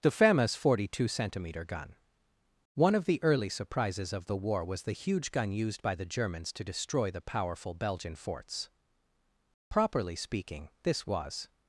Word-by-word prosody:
THE 155 Hz, -, +9 dB
FAMOUS 205 Hz, -, +7 dB
FORTY 125 Hz, -10 st, +4 dB
TWO 125 Hz, +3 st, 0 dB
CENTIMETER 90 Hz, -7 st, -3 dB
GUN 85 Hz, -3 st, -8 dB, 0.8 s
One 175 Hz, +8 st, +7 dB
of 205 Hz, -5 st, +2 dB
the 170 Hz, -3 st, +3 dB
early 145 Hz, -11 st, +4 dB
surprises 100 Hz, -3 st, -2 dB
of 95 Hz, -3 st, -5 dB
the 100 Hz, -, -2 dB
war 100 Hz, -2 st, -1 dB
was 95 Hz, +1 st, -5 dB
the 110 Hz, -, -3 dB
huge 185 Hz, -, -1 dB
gun 105 Hz, -6 st, 0 dB
used 110 Hz, +1 st, -2 dB
by 95 Hz, -, +1 dB
the 95 Hz, +1 st, -7 dB
Germans 85 Hz, -3 st, -3 dB
to -, -, -7 dB
destroy -, -, -1 dB
the -, -, -8 dB
powerful 90 Hz, 0 st, -4 dB
Belgian 90 Hz, -3 st, -4 dB
forts. 75 Hz, -, -6 dB, 1.0 s
Properly 210 Hz, -, +2 dB
speaking, 75 Hz, -1 st, -6 dB
this -, -, +1 dB
was -, -, -4 dB
100 Hz, 165 wpm, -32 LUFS, 90-130 Hz, 1.0 s, THE